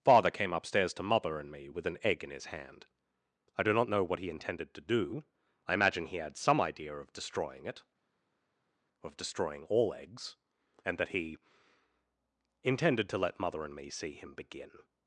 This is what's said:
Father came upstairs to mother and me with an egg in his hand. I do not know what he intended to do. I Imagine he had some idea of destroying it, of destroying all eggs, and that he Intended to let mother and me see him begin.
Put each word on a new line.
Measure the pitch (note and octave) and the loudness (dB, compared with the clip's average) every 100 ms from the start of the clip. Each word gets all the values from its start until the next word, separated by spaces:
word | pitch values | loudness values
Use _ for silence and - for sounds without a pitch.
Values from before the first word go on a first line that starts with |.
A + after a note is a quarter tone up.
Father | - A#2+ F2+ | 10 8 8
came | - G2 | 0 0
upstairs | E2+ - G#2+ F2+ | 0 0 2 2
to | - | 0
mother | F#2+ A2+ E2 D#2 | 2 2 2 -6
and | D2 | -8
me | D2 C#2 | -12 -8
with | E2+ | -6
an | E2+ E2 | -4 0
egg | A2 E2 | 0 0
in | C#2+ | -2
his | C#2 - | -12 -10
hand. | D#2+ C2 - - _ _ _ _ _ _ - | -12 -12 -18 -20 _ _ _ _ _ _ 2
I | |
do | G2+ | 4
not | G#2+ A#2 | 6 4
know | G#2 | 2
what | F2+ F2 | 2 -2
he | F2+ | -4
intended | D#2 - E2+ D#2 | -6 -6 -6 -8
to | - | -12
do. | D2+ A#2 F2 C#3 - _ _ _ - | -2 0 0 -6 -12 _ _ _ -2
I | |
Imagine | F#2 G2 F2+ E2 | 4 4 4 -6
he | F2+ | -6
had | D2+ - | -8 0
some | - D3 | 2 4
idea | E2 D2 D2+ | 2 -2 -10
of | D2 C#2+ | -10 -12
destroying | - - - D2+ C2 | -14 -6 -4 -4 -6
it, | E2 - _ _ _ _ _ _ _ _ _ _ _ _ | -12 -12 _ _ _ _ _ _ _ _ _ _ _ _
of | D#2 - | -16 -10
destroying | - - E2+ D2 | -8 -2 -2 -4
all | - G#2+ G#2+ | 0 2 2
eggs, | C2 D2 A#2+ - - _ _ _ _ | -2 -14 -14 -14 -16 _ _ _ _
and | F#2+ F2 | -6 -2
that | F2+ | -2
he | F#2+ D#2+ D#2 _ _ _ _ _ _ _ _ _ _ _ _ | -2 -6 -12 _ _ _ _ _ _ _ _ _ _ _ _
Intended | B2+ C3 E3 A#2 G2+ | -2 2 2 2 0
to | G2+ | 0
let | F2 - | -2 -2
mother | F2+ D#2+ | -4 -4
and | D2+ | -8
me | C#2+ C#2+ | -10 -12
see | - D#2+ | -10 -10
him | C#2 D2 | -10 -16
begin. | C#2+ - C#2+ - - _ _ | -16 -14 -14 -16 -18 _ _